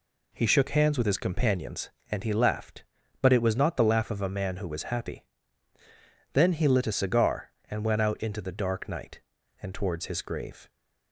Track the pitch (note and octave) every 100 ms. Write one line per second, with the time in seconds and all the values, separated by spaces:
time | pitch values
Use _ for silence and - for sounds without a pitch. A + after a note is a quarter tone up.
0 | _ _ _ - A2+ - C3 D3+ D3+ D3
1 | G#2 F#2+ G2 F2 A#2+ F#2+ C2+ - - _
2 | _ G2+ A2 G#2 A#2+ - - - _ _
3 | _ _ B2+ B2+ A#2 A2 D3 - A2 A2+
4 | - G2+ G2 G2 F#2+ F2+ F#2+ D2+ - A#2+
5 | - C2+ _ _ _ _ _ _ - -
6 | _ _ _ C#3 F3+ D#3 D3+ B2+ A2+ -
7 | F#2+ A#2 G2+ A#1 - _ _ G#2+ G#2+ A2
8 | G#2+ G#2+ A2 G#2+ F#2+ F2+ F#2+ F#2 - E2+
9 | - - _ _ _ _ F#2 - F#2+ E2+
10 | - F2 - D#2+ A1+ - - _ _ _
11 | _